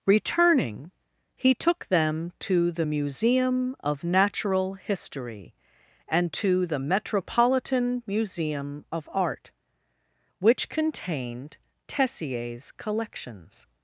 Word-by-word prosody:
Returning, 200 - +3 0.4
he 260 0 +5
took 340 +7 0
them 160 -1 +1
to 175 -4 +2
the 165 -1 -2
Museum 245 - +1
of 145 0 -2
Natural 190 +1 +2
History 125 - -6 0.5
and 175 +1 +1
to 185 -3 +2
the 155 -4 -2
Metropolitan 245 - +1
Museum 155 -9 -3
of 165 -2 -6
Art, 185 -4 -2 0.9
which 225 +6 +4
contained 150 - -3 0.3
"Tessier's 130 - -3
collections." 210 - -7
180 Hz, 90 wpm, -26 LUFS, 150-230 Hz, 0.9 s, he